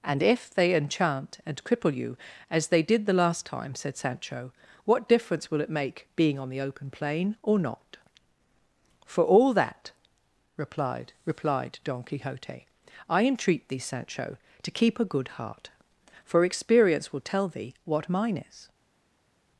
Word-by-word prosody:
And 145 +2 0
if 245 +5 +4
they 180 -1 +4
enchant 145 -2 0
and 150 -3 -8
cripple 230 -10 +1
you - - -6 0.3
as 160 0 +1
they 170 -2 +6
did 220 +6 +2
the 195 - +3
last 170 -2 +3
time," 135 - -8
said 140 +1 -6
Sancho," 125 -1 -6 0.3
what 230 +1 +3
difference 230 -10 +2
will 150 -1 +1
it - - -5
make 145 -4 -4
being 150 -4 +3
on 130 -1 -8
the 130 +1 -7
open 135 +1 -7
plain 160 +10 -3
or 210 0 +3
not?"" - - -6 1.1
For - - +2
all 270 - +7
that," 195 - 0 0.7
replied - - -5
replied 65 -1 -2
Don 125 -1 -5
Quixote," 130 - -9 0.5
I 180 +7 +5
entreat 225 - +1
thee, 130 - -5
Sancho, 125 - -7 0.3
to - - -5
keep 230 +1 +2
a 225 - 0
good 135 -4 -3
heart, - - -11 0.5
for 170 +1 +4
experience 200 -2 +4
will 140 - -5
tell 195 +7 -2
thee 130 -5 -11
what 155 +1 -2
mine 195 +2 0
is." - - -15
160 Hz, 155 wpm, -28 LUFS, 135-200 Hz, 1.1 s, all